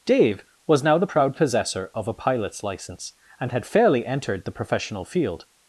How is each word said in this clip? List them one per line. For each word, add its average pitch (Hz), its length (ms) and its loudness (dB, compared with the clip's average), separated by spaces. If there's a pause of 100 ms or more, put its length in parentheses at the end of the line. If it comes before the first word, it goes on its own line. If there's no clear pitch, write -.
Dave 160 380 4 (240)
was 143 160 4
now 156 140 4
the 190 100 2
proud 143 340 2
possessor 107 580 0
of 110 120 -4
a 113 60 -4
pilot's 117 500 -2
license, - 500 -10 (280)
and 127 120 -4
had 120 120 -2
fairly 185 420 2
entered 120 400 -6
the - 60 -6
professional 104 540 -6
field. 107 420 -4 (220)